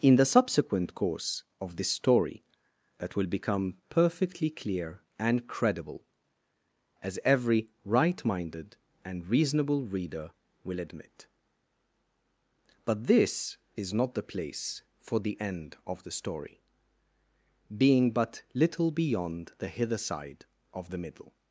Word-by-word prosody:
In 135 -2 +10
the 135 +2 +8
subsequent 145 - +4
course - - -2 0.2
of 95 -3 -8
this - - 0
story - - +3 0.5
that - - -8
will 100 -1 +2
become 95 0 -1 0.2
perfectly 170 0 +2
clear 95 - -5 0.2
and 120 +2 +1
credible, - - -2 1.0
as 95 0 -5
every 120 -4 +4 0.2
right 125 - +3
minded 85 -8 -4 0.3
and 90 -2 -8
reasonable 145 +3 +3
reader 90 - -6 0.3
will 90 -1 -5
admit. 85 -3 -12 1.6
But 110 +1 -1
this - - +4 0.2
is 95 -2 -5
not 125 +4 +1
the - - -2
place - - -6
for 115 - -2
the 105 0 -4
end 90 -8 -6
of - - -7
the - - -11
story, - - -7 1.1
being 130 -1 +6
but 115 0 -1
little 165 +4 +3
beyond 90 - -2
the 95 - -5
hither 115 -2 -2
side 70 -5 -6 0.3
of 90 0 -10
the 90 - -6
middle. 85 -3 -12
110 Hz, 125 wpm, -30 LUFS, 90-135 Hz, 1.6 s, In